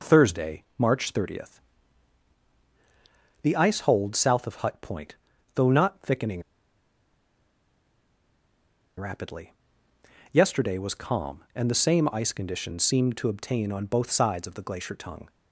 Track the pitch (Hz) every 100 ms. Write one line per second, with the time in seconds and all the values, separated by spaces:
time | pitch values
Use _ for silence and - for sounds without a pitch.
0 | - 156 123 82 78 80 _ - 117 123
1 | - - 87 - - _ _ _ _ _
2 | _ _ _ _ _ _ _ _ _ _
3 | _ _ _ _ 147 165 185 208 - 107
4 | 101 110 135 123 - - - - - 82
5 | 76 - _ _ _ - 131 135 190 _
6 | - 131 113 90 - _ _ _ _ _
7 | _ _ _ _ _ _ _ _ _ _
8 | _ _ _ _ _ _ _ _ _ -
9 | 98 92 90 82 82 _ _ _ _ _
10 | _ - - 147 185 - 110 95 98 -
11 | - 113 71 69 _ 123 120 117 - 170
12 | 151 110 113 - 92 90 - 87 - 131
13 | 127 113 120 104 - 123 104 98 101 120
14 | 120 - 113 87 85 82 95 90 - 95
15 | - 80 - _ _